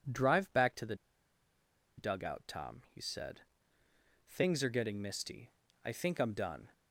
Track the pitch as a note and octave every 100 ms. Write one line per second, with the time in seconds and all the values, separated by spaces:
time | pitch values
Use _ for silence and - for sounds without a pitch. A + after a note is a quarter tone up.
0 | C3+ A#2+ C3 F3 G3 C3 B2+ - A2 G2+
1 | _ _ _ _ _ _ _ _ _ -
2 | G#2+ G2 F2 D2 - - C2 - - -
3 | - - C#2+ - - _ _ _ _ _
4 | _ _ _ - F#3 D#3 C3+ B2 A2 G#2
5 | G2+ - - - A#2+ _ _ _ A#2 A#2
6 | F3 E3+ A#2+ G#2 F#2 C#2 - _ _